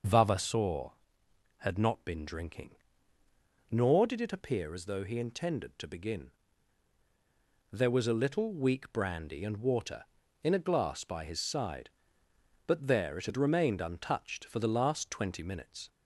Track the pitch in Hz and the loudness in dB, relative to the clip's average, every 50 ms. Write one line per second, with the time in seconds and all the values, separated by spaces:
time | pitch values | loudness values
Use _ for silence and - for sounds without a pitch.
0 | - 98 117 117 110 101 98 90 - - - 113 107 95 82 71 62 62 - _ | 4 8 8 8 8 8 4 0 0 0 0 0 0 0 -2 -4 -6 -8 -14 _
1 | _ _ _ _ _ _ _ _ _ _ _ _ - 98 92 98 107 113 117 - | _ _ _ _ _ _ _ _ _ _ _ _ -4 -4 0 2 2 2 2 0
2 | _ 87 85 80 78 73 85 82 85 82 - - - - - _ _ _ _ _ | _ -6 -6 -6 -6 -8 -8 -8 -8 -8 -10 -12 -14 -16 -20 _ _ _ _ _
3 | _ _ _ _ _ _ _ _ _ _ _ _ _ _ 113 113 123 127 147 180 | _ _ _ _ _ _ _ _ _ _ _ _ _ _ 0 4 6 6 6 6
4 | 233 226 262 226 240 220 - 190 - - 131 98 82 76 85 90 87 101 101 95 | 6 4 2 -4 -4 -4 -4 -10 -4 -2 -2 -2 -2 -4 -8 -8 -6 -6 -4 -4
5 | 98 95 117 117 120 117 113 - 170 175 160 113 73 - _ - - 80 - 85 | -4 -4 -4 -4 -4 -6 -6 -6 -4 -2 -2 -4 -6 -10 _ -12 -12 -10 -10 -8
6 | 90 110 113 85 67 - _ _ _ _ _ _ _ _ _ _ _ _ _ _ | -6 -6 -6 -6 -8 -14 _ _ _ _ _ _ _ _ _ _ _ _ _ _
7 | _ _ _ _ _ _ _ _ _ _ _ _ _ _ - 107 127 123 120 127 | _ _ _ _ _ _ _ _ _ _ _ _ _ _ 0 2 2 4 4 4
8 | 110 120 113 113 127 139 - 214 220 226 202 156 131 131 131 135 - - - 110 | 4 4 2 2 2 0 0 -2 -2 -2 -2 0 2 2 2 2 -4 -6 -2 -2
9 | 98 92 87 80 80 73 71 73 92 107 107 101 117 131 127 117 - - - 53 | 0 0 -2 -4 -6 -8 -8 -6 -6 -6 -6 -2 0 0 0 0 -2 -4 -10 -10
10 | - _ _ _ _ _ _ _ - 156 185 190 160 185 175 143 101 73 71 - | -12 _ _ _ _ _ _ _ 0 0 0 0 0 0 2 2 2 0 -4 -6
11 | - - 87 82 78 78 82 80 - - - 147 120 92 71 65 60 - _ _ | -8 -6 -6 -6 -6 -6 -6 -6 -4 -4 -2 -2 -2 -4 -6 -8 -12 -16 _ _
12 | _ _ _ _ _ _ _ _ _ _ _ _ _ - 170 170 139 131 131 107 | _ _ _ _ _ _ _ _ _ _ _ _ _ 0 0 0 4 4 4 4
13 | 87 71 73 90 - - 101 123 143 143 160 175 170 131 104 85 85 85 87 - | 4 0 -4 -4 -6 -4 0 2 2 4 4 4 4 2 2 0 -2 -4 -4 -8
14 | - - 139 - _ - - - - - - 113 110 113 110 117 127 143 151 - | -2 -2 -2 -2 _ -10 -12 -12 -12 -6 -4 0 0 2 2 4 2 2 2 -2
15 | - _ - - 107 95 - - 82 90 98 80 65 _ _ - - - _ _ | -6 _ -4 -4 -4 -4 -2 -6 -8 -8 -8 -8 -10 _ _ -16 -16 -16 _ _
16 | _ | _